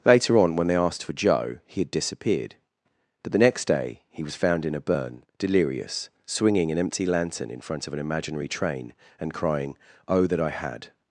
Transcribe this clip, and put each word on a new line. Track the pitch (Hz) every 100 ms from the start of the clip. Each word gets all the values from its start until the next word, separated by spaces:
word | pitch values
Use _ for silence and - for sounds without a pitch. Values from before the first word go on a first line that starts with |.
Later | - 123 - 117
on, | 90
when | 82 87
they |
asked | 87 87 -
for | -
Joe, | 71 101 67 60 62
he | _ -
had | 78
disappeared; | 80 - - 113 80 53 - _ _ _ _ _ _
but | 107
the | 101
next | 123 -
day | - 73 62 58 _
he | -
was | 76 -
found | 87 85
in | 78
a | 73
burn, | - 80 62 62 _ _
delirious, | 95 95 73 65 - - - _
swinging | - - 107 101 80
an | 80
empty | 90 -
lantern | 92 87 85 - 58
in | 62
front | - 76
of | 71
an | 73
imaginary | 76 78 76 76 71
train, | - 87 67 60 _ - _
and | 80
crying, | - 85 73 69 67 _ - -
"Oh, | 95
that | 92 85
I | 80
had!" | - 73 58 - _ _